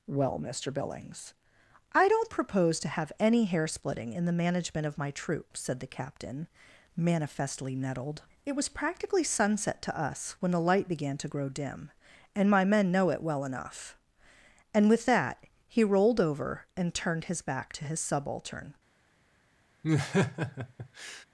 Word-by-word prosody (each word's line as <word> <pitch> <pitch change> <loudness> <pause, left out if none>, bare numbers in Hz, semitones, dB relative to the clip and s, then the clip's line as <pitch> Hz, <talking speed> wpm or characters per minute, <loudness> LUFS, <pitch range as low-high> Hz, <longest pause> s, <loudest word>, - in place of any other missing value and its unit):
"Well, - - 0
Mister - - -5
Billings, - - -8 0.6
I 370 - +8
don't 445 +2 +3
propose 180 - +2
to - - -4
have 160 -4 -3
any 225 +2 +5
hair 170 -5 +1
splitting 130 -7 -5
in 175 - -2
the 175 - +1
management 170 -2 0
of 145 - -7
my 140 0 -3
troop," 140 - -6
said - - -4
the - - -9
captain, 145 +8 -10 0.5
manifestly 150 -5 -1
nettled. 130 +3 -6 0.2
"It 280 - -3
was 285 -1 0
practically 365 +5 -1
sunset 210 -6 +2
to - - -4
us - - -4
when 185 - 0
the 175 -1 +2
light 185 +3 +4
began 145 -5 -4
to 155 - -5
grow 145 -2 -4
dim, 145 +2 -8 0.4
and 200 -1 +4
my 195 -2 +7
men 205 -2 +5
know 185 -2 +4
it - - -3
well 150 -4 -2
enough." 130 -2 -9 0.8
And 210 0 +7
with 230 +1 +5
that 250 -2 +3 0.2
he 230 - +4
rolled 210 +3 +5
over 155 -8 0
and 175 -3 -2
turned 165 -2 -1
his 180 -4 -4
back 130 - -5
to 155 - -8
his 160 +2 -4
subaltern. 145 -3 -4
170 Hz, 155 wpm, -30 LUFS, 150-205 Hz, 0.8 s, I